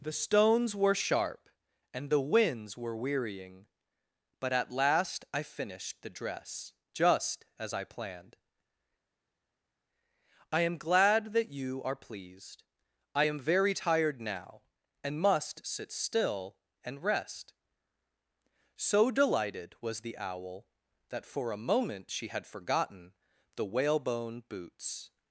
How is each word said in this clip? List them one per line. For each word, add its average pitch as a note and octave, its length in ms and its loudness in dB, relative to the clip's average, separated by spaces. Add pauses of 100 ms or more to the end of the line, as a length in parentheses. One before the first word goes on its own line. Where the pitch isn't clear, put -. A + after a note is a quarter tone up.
"The D3+ 100 -6
stones A3 600 4
were G3 220 4
sharp A2+ 520 0 (460)
and C3+ 160 -8
the C#3+ 120 4
winds C#3 540 2
were A#2 200 -4
wearying, G#2 720 -4 (720)
but B2+ 120 -2
at B2+ 200 0
last C#3+ 600 2
I D3 120 -2
finished - 580 -8
the A2+ 80 -10
dress - 640 -8 (180)
just - 540 2 (140)
as A2 120 -6
I G2 120 -4
planned. F#2+ 520 -10 (2250)
"I D#3+ 80 2
am E3+ 180 2
glad G#3 540 4
that A3+ 180 2
you C3+ 320 -4
are C3+ 140 -2
pleased. F#2 680 -12 (500)
I D3 120 4
am D3+ 180 2
very F#3 320 4
tired D#3+ 480 2
now, G#2 440 -8 (380)
and D3 160 -4
must F3 480 2
sit - 260 -8
still G#2 680 -2 (260)
and C#3 180 -8
rest." - 520 -4 (1200)
So A3+ 340 4
delighted G#2+ 680 0
was A2+ 220 -4
the A#2 160 -8
owl F#2 500 -8 (400)
that A#2+ 160 -6
for B2 280 -4
a G#2 120 -6
moment D3 460 -2
she - 180 -8
had G#2 180 -6
forgotten F#2+ 680 -4 (420)
the A#2 80 0
whalebone A#2+ 800 0
boots. - 680 -10 (200)